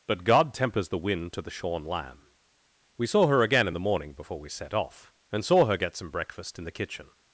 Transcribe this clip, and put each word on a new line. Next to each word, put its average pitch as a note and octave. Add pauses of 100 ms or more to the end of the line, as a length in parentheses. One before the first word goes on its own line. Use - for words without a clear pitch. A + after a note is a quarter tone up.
But F#2
"God A#2+
tempers A2+
the F#2+
wind E2+
to G2
the E2
shorn E2+
lamb." D#2 (720)
We A#2+
saw G3+
her C#3
again A2+
in E2
the E2+
morning F2
before D#2
we D2
set -
off, - (180)
and G#2+
saw F3
her G2+
get F2+
some F2
breakfast E2
in F2+
the E2
kitchen. - (240)